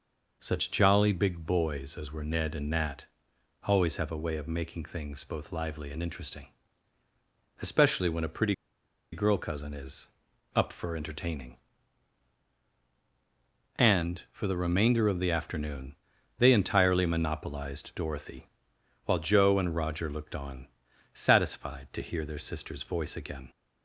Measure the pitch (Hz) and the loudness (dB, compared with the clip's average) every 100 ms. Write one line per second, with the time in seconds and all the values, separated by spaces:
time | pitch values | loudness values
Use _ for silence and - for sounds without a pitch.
0 | _ _ _ _ - 90 - - 98 101 | _ _ _ _ -4 -2 0 4 6 6
1 | 104 90 98 85 80 90 80 71 69 - | 4 4 0 0 0 2 2 -2 -6 -8
2 | 73 78 76 82 78 76 73 82 78 73 | -8 -6 -2 0 -2 -2 -2 0 -2 -6
3 | - _ _ _ _ _ - 101 87 - | -16 _ _ _ _ _ 2 2 2 0
4 | 76 78 82 80 73 82 80 82 80 85 | -4 -2 -2 -2 -2 -4 -4 -8 -8 -8
5 | 76 73 - 78 78 82 80 76 71 71 | -8 -10 -8 -8 -6 -4 -4 -6 -8 -4
6 | 85 - 78 - 69 _ _ _ _ _ | -6 -6 -10 -10 -16 _ _ _ _ _
7 | _ _ _ _ _ _ 95 - - - | _ _ _ _ _ _ -2 4 4 4
8 | 90 82 80 - 104 101 _ _ _ _ | 0 0 -4 0 0 0 _ _ _ _
9 | _ 85 104 98 - 73 73 71 67 - | _ 0 2 2 0 -6 -6 -8 -8 -12
10 | - _ _ _ _ - - - 87 82 | -14 _ _ _ _ 0 0 -4 -6 -4
11 | 78 78 85 76 62 - _ _ _ _ | -6 -4 -4 -4 -8 -16 _ _ _ _
12 | _ _ _ _ _ _ _ _ _ _ | _ _ _ _ _ _ _ _ _ _
13 | _ _ _ _ _ _ _ - 120 95 | _ _ _ _ _ _ _ 2 4 4
14 | 85 87 - - 98 90 87 87 117 117 | 0 -6 -12 -6 -2 0 2 4 4 4
15 | 107 90 90 82 - 80 71 67 67 - | 2 2 0 0 -2 -6 -4 -6 -10 -14
16 | _ _ _ - 127 117 92 98 92 90 | _ _ _ 4 6 6 4 4 6 4
17 | 87 85 80 78 80 71 71 76 - - | 2 2 0 -2 -4 -6 -6 -8 -10 -6
18 | 80 73 - 64 - _ _ _ _ _ | -4 -4 -8 -14 -16 _ _ _ _ _
19 | - 90 78 104 98 98 90 80 78 76 | -2 0 4 6 6 4 2 0 -2 -2
20 | 78 73 - 76 69 65 - _ _ _ | -4 -6 -6 -8 -8 -10 -14 _ _ _
21 | _ - - 113 90 - 71 67 67 - | _ -2 4 6 4 -4 -8 -10 -10 -8
22 | - 85 76 76 - 78 - 73 - 87 | -6 -4 -4 -6 -6 -8 -8 -10 -4 -4
23 | 78 85 71 71 65 _ _ _ | -4 -6 -8 -12 -12 _ _ _